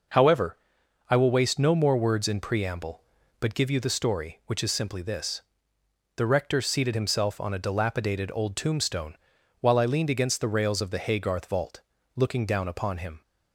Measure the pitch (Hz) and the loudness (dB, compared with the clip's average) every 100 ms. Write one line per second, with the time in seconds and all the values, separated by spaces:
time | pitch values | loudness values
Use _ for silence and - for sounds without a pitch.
0 | _ 131 135 160 87 - _ _ _ _ | _ 6 6 4 0 -6 _ _ _ _
1 | _ 123 127 127 127 - 143 170 147 131 | _ 4 4 4 2 2 2 4 2 2
2 | 113 110 104 104 - 113 95 87 82 - | 2 0 0 -4 -2 -2 -2 -4 -8 -12
3 | _ _ _ _ 117 - 131 135 123 - | _ _ _ _ -4 0 0 0 0 0
4 | 123 92 78 - - 117 113 - 104 95 | 0 0 -4 -12 -8 -4 -2 -4 -4 -6
5 | 87 95 - - _ _ _ _ _ _ | -6 -6 -6 -8 _ _ _ _ _ _
6 | _ - 117 139 - 139 - - 123 113 | _ -4 2 2 2 -2 0 -2 0 -2
7 | 104 - 104 - 101 98 101 98 110 - | -2 0 -2 -2 -6 -4 -2 0 0 0
8 | 107 98 98 - 107 98 156 156 - 90 | -2 -2 -4 -4 -4 -2 -2 -2 -2 -4
9 | 78 - _ _ _ _ 120 120 120 147 | -8 -14 _ _ _ _ 4 4 4 0
10 | 156 127 127 - 120 107 107 104 98 98 | 0 0 -2 -2 -2 0 0 0 -4 -4
11 | - 107 95 90 - 95 78 - _ _ | -2 -2 0 -4 -2 -4 -4 -12 _ _
12 | _ - 127 127 104 101 92 87 104 90 | _ -2 0 0 0 0 -2 -4 -6 -6
13 | 87 80 _ _ _ | -10 -14 _ _ _